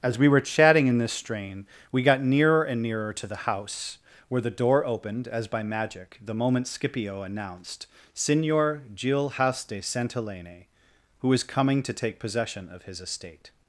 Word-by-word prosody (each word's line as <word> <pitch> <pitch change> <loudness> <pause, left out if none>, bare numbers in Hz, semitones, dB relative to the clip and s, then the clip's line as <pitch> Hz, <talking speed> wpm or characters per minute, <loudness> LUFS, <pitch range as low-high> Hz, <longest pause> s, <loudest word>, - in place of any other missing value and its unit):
As 125 -2 0
we 140 +3 +7
were 140 -1 +7
chatting 155 -2 +7
in 120 -1 +4
this 115 -1 0
strain, 100 -4 -7 0.3
we 130 0 +2
got 135 0 +5
nearer 155 +4 +5
and 120 -5 -3
nearer 110 -2 -3
to - - -8
the - - -9
house, - - -5 0.3
where 125 0 0
the 120 0 -3
door 125 +5 +3
opened, 115 +1 -5
as 115 -1 -5
by 110 +1 -4
magic, 110 -2 -6
the 110 +1 -8
moment 125 +2 0
Scipio 115 -8 -5
announced 95 -2 -10 0.3
Signor 150 0 +2
Gil 140 +6 0
Has 130 0 0
de 100 -3 -9
Santillane, 105 -9 -6 0.5
who 130 - -3
was 130 -2 +4
coming 135 0 +1
to - - -5
take 115 -3 -5
possession 110 -5 -5
of 90 0 -18
his 95 -2 -12
estate. 95 - -10
120 Hz, 175 wpm, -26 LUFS, 105-135 Hz, 0.5 s, we